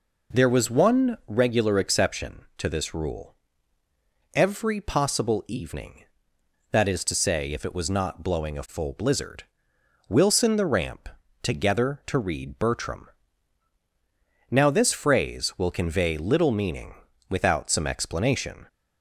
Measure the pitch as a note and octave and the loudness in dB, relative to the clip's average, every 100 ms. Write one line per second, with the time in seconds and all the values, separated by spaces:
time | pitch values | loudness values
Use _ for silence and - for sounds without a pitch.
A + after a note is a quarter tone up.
0 | _ _ _ A#2 B2+ B2+ A#2+ A#2+ G3+ B3+ | _ _ _ 2 4 4 2 4 4 4
1 | B3+ A3+ - G#2+ B2 A#2 G#2+ G2 F#2 - | 0 -4 -4 2 2 2 2 2 2 2
2 | F#2+ - - - - - E2 D#2 - E2 | 0 0 -10 -12 -20 -6 -4 -4 -4 -6
3 | D#2 A#1 - _ _ _ _ _ _ _ | -6 -8 -14 _ _ _ _ _ _ _
4 | _ _ _ C#3 F#3 G3+ A3 G#3 - D3+ | _ _ _ 2 2 2 -4 -4 -2 0
5 | C#3+ - A2+ G#2+ - F#2 E2 D2 G#1 - | 0 0 0 -2 -2 -10 -8 -10 -12 -18
6 | _ _ _ _ _ _ _ A2 G2 F2+ | _ _ _ _ _ _ _ 2 2 0
7 | - - - D#2+ C#2+ D2 - F2+ E2+ G2 | -2 -2 0 0 -2 -6 -6 -4 -2 -2
8 | F#2 - F#2+ E2+ D#2 D2 - - D2 C2+ | -2 -4 -2 -2 -2 -8 -10 -6 -6 -2
9 | A2+ C#3 - - - _ _ _ _ _ | -2 -2 -4 -14 -20 _ _ _ _ _
10 | _ A#2 G3 - A3+ G#3+ F#3 G#2+ C2+ - | _ 4 4 4 2 2 2 0 0 -8
11 | - - _ _ - D2 G2 G2+ B2+ C#3+ | -18 -20 _ _ -6 0 2 2 0 -2
12 | - C#3 F#2 D2 C#2 C2+ A2+ A#2 - A1 | -4 -2 -2 -4 -8 -2 -2 -2 -6 -10
13 | - _ _ _ _ _ _ _ _ _ | -14 _ _ _ _ _ _ _ _ _
14 | _ _ _ _ _ B2+ D3 D3+ B3 - | _ _ _ _ _ 2 4 4 2 0
15 | D3 B2 C2+ B1 - - F2+ - F2 E2 | 2 2 2 -6 -8 -2 -2 0 -2 0
16 | E2+ D2+ E2+ D#3+ D#3+ G#2 G2 - - - | 0 -2 0 2 2 2 -2 -6 -12 -20
17 | _ _ _ F#2+ F#2+ D#2 - - D2 C2 | _ _ _ 0 2 2 0 -2 -2 -4
18 | - E2 B2 C3+ - - - _ _ _ | -6 -2 0 -2 -6 -12 -20 _ _ _